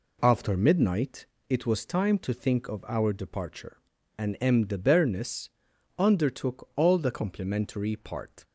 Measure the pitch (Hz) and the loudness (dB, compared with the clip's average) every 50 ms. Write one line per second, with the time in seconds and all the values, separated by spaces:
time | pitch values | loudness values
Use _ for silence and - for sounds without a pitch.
0 | _ _ _ _ - 123 120 - - 107 98 90 101 139 180 175 127 92 87 98 | _ _ _ _ 4 4 4 4 2 -2 0 4 4 4 6 4 2 2 2 0
1 | 131 - - - - _ _ _ _ _ 135 131 - 120 110 - - - - 180 | -2 -4 -6 -20 -20 _ _ _ _ _ -4 -2 0 -2 -2 -2 -2 -4 -2 0
2 | 196 208 208 185 - - 117 - - 135 127 120 - - 110 98 - - 113 113 | 2 2 0 0 0 -4 -6 -2 0 0 0 0 -2 -4 -8 -8 -6 -4 -2 0
3 | 110 107 101 98 98 - - 101 90 80 - - - - - _ _ _ _ _ | 0 0 0 -2 -8 -8 -6 -6 -6 -6 -10 -14 -16 -16 -18 _ _ _ _ _
4 | _ _ _ - 107 104 98 - 131 131 123 117 110 98 104 92 95 131 156 180 | _ _ _ -4 -4 -4 -4 -2 0 2 4 2 2 0 -4 -2 2 2 4 4
5 | 165 127 92 92 120 - - - - - _ _ _ _ _ _ _ _ _ - | 2 0 -2 -4 -6 -8 -10 -12 -14 -16 _ _ _ _ _ _ _ _ _ 0
6 | 185 214 208 160 156 135 - - - 135 127 - - _ _ - 156 175 185 180 | 2 2 4 4 2 0 0 -2 -4 -4 -4 -6 -20 _ _ 2 2 2 2 2
7 | 156 127 - - 117 98 - - 95 95 101 104 107 - - 101 101 107 110 - | 0 -2 -2 -2 -6 -6 -4 -6 -4 -2 -2 -2 -2 -4 -4 -4 -4 -4 -4 -6
8 | _ - 87 69 53 - _ - - _ | _ -10 -10 -10 -10 -12 _ -20 -20 _